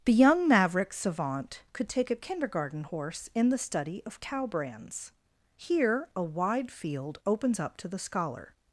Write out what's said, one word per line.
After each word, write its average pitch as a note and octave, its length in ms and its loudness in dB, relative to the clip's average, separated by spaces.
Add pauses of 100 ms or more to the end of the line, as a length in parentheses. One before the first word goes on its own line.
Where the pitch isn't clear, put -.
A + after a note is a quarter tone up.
The B3 80 6
young D4 340 8
Maverick F#3+ 460 4
savant C#3+ 680 -4 (120)
could A3+ 140 -6
take B3+ 220 -2
a A#3+ 60 0
kindergarten E3 720 -6
horse D#3 520 -8
in A#3 140 4
the C4 100 2
study D#3+ 480 -4
of - 140 -14
cow C4+ 260 -6
brands. C3+ 640 -8 (460)
Here C#4+ 580 0
a F#3 80 -2
wide F#3 480 -2
field D3 560 -8
opens A3 320 2
up D3+ 200 -6
to F3 100 -10
the F#3 100 -6
scholar. D3+ 540 -6 (200)